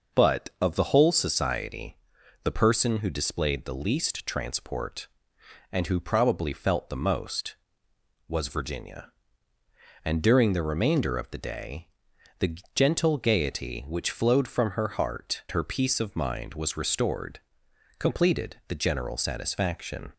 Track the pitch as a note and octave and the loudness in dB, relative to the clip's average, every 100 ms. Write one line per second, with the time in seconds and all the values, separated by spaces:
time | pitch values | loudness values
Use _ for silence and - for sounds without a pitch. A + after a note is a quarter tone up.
0 | _ - F#2 C2 - _ F#2 D#2+ F2 C#3 | _ 4 4 4 -6 _ 0 2 4 6
1 | D#3 - - - B1+ - - A1 A1+ - | 6 4 0 -2 -2 -2 -6 -10 -12 -14
2 | _ _ - _ - - A2 A#2 A#2+ G#2+ | _ _ -20 _ -4 4 4 6 2 2
3 | G2+ C#2+ - - D2+ C#2+ - C2 D#2+ D3 | 0 -2 -4 0 0 0 -4 -4 -2 -2
4 | - - - - A#1 - - B1 A#1+ - | -2 -6 -6 -6 -6 -8 -6 -6 -6 -10
5 | - _ _ _ - - _ F#2+ E2+ F2+ | -18 _ _ _ -20 -20 _ -4 0 -2
6 | - A2 B2+ F2+ D2+ C2+ G2 F2 - C2 | 2 2 2 2 -4 -2 0 0 -2 -4
7 | F2+ E2 G1+ - - - _ _ _ _ | 0 -2 -4 -8 -10 -16 _ _ _ _
8 | _ _ _ D#2+ D2+ D#2+ C2 B1+ G1+ G1+ | _ _ _ -4 -2 -4 -4 -8 -8 -14
9 | - _ _ _ _ _ _ _ - - | -16 _ _ _ _ _ _ _ -20 -8
10 | D#2+ D#2+ G#2 C3 A2+ F2+ D#2 D#2 A#2+ D#3+ | -2 2 6 6 6 2 0 0 2 2
11 | C#2 B1 A#1 - A1+ A1+ A1 D#2 - _ | 0 -2 -6 -8 -8 -8 -10 -12 -14 _
12 | _ _ - _ F2+ E2 - - C3+ E3 | _ _ -20 _ -2 -2 -8 2 2 4
13 | E3 D3 A#2 G#2 C#2 - B1 A#1 C2+ E2+ | 2 2 2 4 2 -2 -8 -8 -4 -4
14 | - - A#2 C3+ C3 - A2 G#2+ G#2+ - | -4 0 4 4 2 0 0 0 -2 -2
15 | B1+ A1+ - - - F2 D#2 - C3 - | -2 -4 -8 -8 -2 -2 -2 -2 -2 0
16 | G#2+ - C2+ A1 A1 D2 D#2 D#2 C#2+ - | -2 0 -2 -2 -8 -4 -4 -2 -4 0
17 | A2+ A1 G1+ - _ _ _ _ _ _ | 0 -2 -8 -14 _ _ _ _ _ _
18 | D3 - F3+ D#3 - - _ D#2+ F2+ C#2 | -2 2 2 2 -4 -10 _ -2 0 0
19 | A#1+ A#1 - A#1 - - F#2 E2+ - - | -4 -4 -4 -4 -6 0 0 -2 -8 -10
20 | - | -10